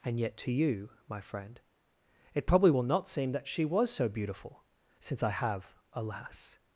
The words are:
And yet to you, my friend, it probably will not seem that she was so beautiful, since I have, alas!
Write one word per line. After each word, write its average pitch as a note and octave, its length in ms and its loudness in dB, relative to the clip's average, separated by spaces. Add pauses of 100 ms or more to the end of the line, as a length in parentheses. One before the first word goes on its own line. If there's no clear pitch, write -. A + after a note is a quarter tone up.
And A#2+ 160 -2
yet A2+ 180 -2
to - 140 -4
you, A#2+ 400 0 (160)
my G#2 140 -8
friend, G2+ 380 -10 (720)
it - 140 0
probably F#3 240 8
will B2+ 140 4
not D3 240 2
seem C3+ 240 -2
that - 160 -4
she D#3+ 180 -2
was G3+ 240 2
so B2 180 0
beautiful, G2+ 560 -6 (360)
since - 240 -4
I A2 80 0
have, G2+ 440 -4 (180)
alas! - 680 -8 (160)